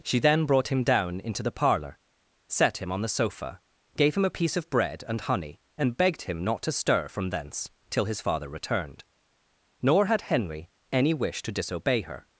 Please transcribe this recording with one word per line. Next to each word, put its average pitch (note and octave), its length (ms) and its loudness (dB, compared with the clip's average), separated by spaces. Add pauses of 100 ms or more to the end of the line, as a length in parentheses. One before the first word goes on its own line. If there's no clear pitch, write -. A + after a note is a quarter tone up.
She - 160 0
then D3+ 260 4
brought C3+ 240 4
him C3+ 140 2
down F#2+ 360 2
into A2+ 240 -4
the A#2 80 0
parlour, E2+ 460 0 (500)
set - 300 2
him F#2 140 -4
on F#2+ 100 0
the A2 60 0
sofa, F#2+ 520 -2 (380)
gave D3 180 4
him G3 100 4
a F#3 40 2
piece E3+ 280 0
of E3+ 140 -4
bread E2+ 380 0
and A2+ 140 -2
honey, E2 380 -4 (180)
and B2+ 200 0
begged F#3 240 2
him E2+ 220 -4
not A2 200 0
to D#3+ 80 -2
stir G#2 360 0
from F#2+ 220 -4
thence D2 400 -8 (200)
till G#2+ 160 0
his G#2+ 160 -4
father D2+ 260 -2
returned; D2+ 560 -6 (760)
nor E3 240 4
had G#3 180 0
Henry E2+ 480 -4 (220)
any C3+ 220 4
wish A2 280 -2
to A2+ 100 -6
disobey G2 500 -2
her. C#2+ 240 -12 (140)